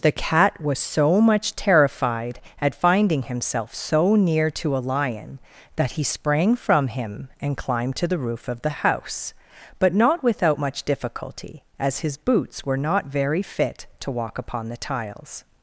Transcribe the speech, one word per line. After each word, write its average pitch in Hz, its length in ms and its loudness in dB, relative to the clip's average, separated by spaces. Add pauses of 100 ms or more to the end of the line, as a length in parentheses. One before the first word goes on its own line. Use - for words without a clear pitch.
The 156 100 4
cat - 480 2
was 147 200 -2
so 160 420 2
much 220 340 2
terrified 123 840 2 (200)
at 143 140 0
finding 175 500 2
himself 120 520 -4
so 175 400 2
near 160 360 4
to 147 240 -2
a 131 40 0
lion, 131 600 -4 (360)
that 139 160 0
he 156 120 -4
sprang 160 520 2
from 151 320 2
him, 117 420 -8 (100)
and 143 160 -2
climbed 123 420 -2
to 175 100 -2
the 170 100 -2
roof 117 300 -6
of 120 160 -6
the 151 60 -2 (120)
house; - 520 -4 (440)
but 180 160 4
not 262 300 2
without 180 360 2
much 139 280 -4
difficulty, - 800 -6 (160)
as 139 200 -2
his 147 180 -4
boots - 480 0
were 135 120 0
not 151 300 -2
very 143 360 -2
fit - 440 -4 (120)
to - 120 -6
walk 117 280 -4
upon 113 300 -6
the 117 80 -8
tiles. 117 680 -8 (200)